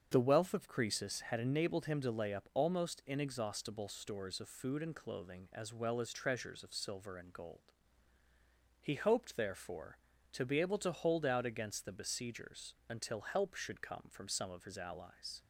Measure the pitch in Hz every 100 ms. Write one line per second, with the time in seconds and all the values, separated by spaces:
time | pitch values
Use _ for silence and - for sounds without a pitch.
0 | _ 135 123 147 180 185 - - 110 -
1 | 101 - - 117 123 147 170 170 151 151
2 | 131 113 104 101 - 131 160 180 170 -
3 | - 139 143 123 107 - - 104 101 -
4 | - 101 95 - 107 - 131 143 165 147
5 | - 101 90 92 95 - 110 113 117 120
6 | 113 - 139 123 - 90 - - - 95
7 | 101 90 90 87 85 - _ _ _ _
8 | _ _ _ _ _ _ _ _ - 143
9 | 208 233 - - 104 92 - 85 58 -
10 | _ _ _ - 127 143 180 202 185 156
11 | 165 165 147 123 123 113 107 - - 95
12 | - - 120 113 - - - - - 113
13 | - 110 - 185 196 - - 107 - -
14 | - - 101 - 98 90 101 95 87 87
15 | 90 - - -